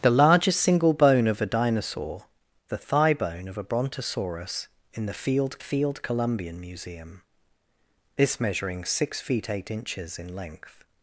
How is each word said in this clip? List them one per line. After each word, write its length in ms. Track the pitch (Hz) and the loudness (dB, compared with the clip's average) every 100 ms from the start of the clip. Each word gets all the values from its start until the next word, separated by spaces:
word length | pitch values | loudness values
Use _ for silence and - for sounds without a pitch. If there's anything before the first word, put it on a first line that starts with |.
The 100 | 123 | 4
largest 500 | 123 147 175 185 - | 6 8 6 4 2
single 320 | - 175 165 | 2 4 4
bone 340 | 151 143 131 110 | 6 6 8 4
of 160 | 104 | 2
a 20 | |
Dinosaur 800 | 101 113 120 113 - - 76 87 - _ _ _ _ | 0 0 2 0 -2 -6 -6 -8 -12 _ _ _ _
the 120 | 104 | -10
thigh 340 | - 143 156 | -2 2 2
bone 340 | 151 90 85 92 | 2 -2 -4 -8
of 120 | 98 | -10
a 60 | |
Brontosaurus 1040 | 95 117 135 - - - 92 85 87 - - _ _ | -4 -2 -2 -6 -6 -4 -4 -6 -8 -10 -12 _ _
in 100 | - | -6
the 80 | 104 | -6
Field 480 | 95 - 135 135 - | -4 -2 0 0 -6
Field 460 | - 139 143 139 | -4 -2 -2 -4
Columbian 560 | - 120 120 113 85 85 | -4 -2 0 -2 -4 -8
Museum, 640 | 90 87 90 85 82 92 _ _ _ _ _ _ _ _ _ - | -10 -12 -12 -12 -14 -18 _ _ _ _ _ _ _ _ _ 0
this 240 | 139 - | 0 2
measuring 420 | 113 92 95 90 | -2 -2 -4 -6
six 380 | 90 - 147 - | -6 -2 -2 -4
feet 280 | - 120 - | -2 -2 -2
eight 220 | 104 - | -6 -4
inches 480 | 110 117 - 82 - | -8 -6 -10 -10 -10
in 160 | 87 | -10
length. 480 | 92 87 - - - _ _ | -10 -10 -12 -20 -20 _ _